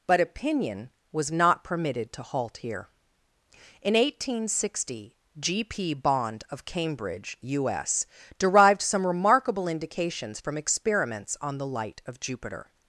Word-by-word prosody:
But 180 -1 +6
opinion 170 - -2 0.2
was 155 -1 -2
not 170 +1 +4
permitted 145 -10 -3
to - - -10
halt - - -5
here. - - -8 0.9
In 205 +3 +2
eighteen 240 -2 +1
sixty 130 - -2 0.2
G 175 +10 0
P 180 -10 -4
Bond 130 -5 0
of 145 -2 -11
Cambridge 160 -5 -5
(U 135 +2 -2
S) - - 0 0.3
derived 200 +1 +8
some 195 -3 +2
remarkable 200 +2 +4
indications 160 - -5
from 150 0 -6
experiments 150 - 0
on 140 -1 -5
the 140 -1 -5
light 110 -6 -7
of 130 0 -13
Jupiter. 130 -3 -8
165 Hz, 135 wpm, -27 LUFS, 130-200 Hz, 0.9 s, derived